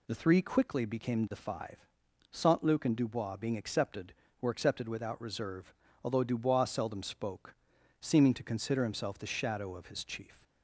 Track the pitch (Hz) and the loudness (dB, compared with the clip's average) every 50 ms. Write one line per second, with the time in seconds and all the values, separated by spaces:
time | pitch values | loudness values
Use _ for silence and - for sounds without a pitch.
0 | _ - 117 - - 165 170 185 180 - - - 262 - - 135 117 104 113 110 | _ -6 -8 0 6 6 6 6 6 4 0 0 0 2 -2 -2 -2 -2 -4 -4
1 | - - 120 113 110 101 101 - - - 95 82 - - - _ _ _ _ _ | -2 -2 0 0 0 0 -4 -8 -6 -8 -8 -6 -10 -12 -14 _ _ _ _ _
2 | _ _ _ _ _ _ - - - 170 165 - - 156 156 147 - 127 113 117 | _ _ _ _ _ _ -12 2 4 4 4 4 4 2 2 2 2 0 0 0
3 | 123 110 107 120 107 98 95 95 107 113 117 104 - - - 165 - - - 104 | -2 -2 -2 -4 -4 -4 -6 -6 -4 -4 -4 -4 -4 -2 0 0 0 0 -2 -12
4 | 87 92 - _ _ _ _ _ - 120 113 - - 147 131 - 120 113 113 113 | -12 -12 -18 _ _ _ _ _ -4 -4 -2 2 0 0 0 0 -6 -6 -4 -4
5 | 113 110 113 - 120 113 - - 110 98 95 92 92 - _ _ _ _ _ _ | -4 -6 -6 -8 -8 -10 -6 -6 -6 -6 -6 -8 -12 -16 _ _ _ _ _ _
6 | - 123 127 131 127 117 123 113 117 127 127 127 127 - - - 113 110 107 98 | -4 0 2 2 2 2 0 0 2 4 4 4 4 2 0 -2 -2 -2 -4 -8
7 | 92 - - _ - 101 92 - _ - - _ _ _ _ _ _ _ _ _ | -10 -10 -8 _ -6 -6 -6 -8 _ -20 -20 _ _ _ _ _ _ _ _ _
8 | - - - 156 139 135 120 - - - 117 107 - - 139 131 123 110 98 - | -2 4 8 8 8 8 6 2 -2 -4 -4 -4 -2 -2 0 0 0 -2 -2 -4
9 | 113 101 98 - 107 - - - - 117 107 101 101 95 90 87 85 - 104 - | -6 -6 -6 -8 -8 -6 -6 -4 -2 -2 -4 -4 -6 -8 -8 -10 -12 -12 -10 -10
10 | - - - - 95 - - - _ _ _ _ | -10 -10 -12 -12 -12 -18 -20 -20 _ _ _ _